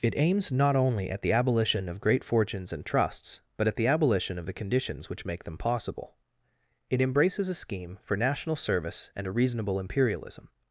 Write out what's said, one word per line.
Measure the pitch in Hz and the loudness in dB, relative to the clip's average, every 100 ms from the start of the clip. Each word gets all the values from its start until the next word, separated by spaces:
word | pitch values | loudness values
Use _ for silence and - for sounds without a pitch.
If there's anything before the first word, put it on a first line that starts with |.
It | 117 - | 0 2
aims | 156 202 - | 2 2 0
not | 131 143 | 2 4
only | 135 131 113 95 | 4 4 2 -2
at | 101 | -2
the | 90 | 2
abolition | 110 127 113 110 104 92 | 4 4 4 2 0 -2
of | 87 | -2
great | 107 127 | 2 2
fortunes | - 117 107 98 90 | 2 2 2 -2 -4
and | 78 | -6
trusts, | - 135 87 - - - _ - | 0 0 0 -2 -8 -10 _ 0
but | 107 | 0
at | |
the | 117 117 | 2 2
abolition | 160 151 101 - 90 | 4 4 2 0 -6
of | |
the | 82 | -6
conditions | - 98 123 - 69 - | -6 -2 -2 -2 -8 -8
which | 87 | -8
make | - 87 | -6 -8
them | - 80 | -8 -4
possible. | 117 120 - - - _ _ _ _ _ _ _ _ | -2 -2 -4 -8 -14 _ _ _ _ _ _ _ _
It | 127 | 0
embraces | 131 131 180 196 185 | 2 2 2 0 -2
a | |
scheme | 175 - 95 87 95 | -2 -4 -8 -8 -14
for | - | -4
national | 101 123 143 - | 0 0 -2 -4
service | 156 - 92 78 - - | -2 0 0 -2 -6 -8
and | - 98 | -8 -4
a | |
reasonable | 107 127 120 101 95 | 0 0 0 -2 -2
imperialism. | 95 139 123 85 - - - _ _ | -2 0 0 0 -8 -16 -20 _ _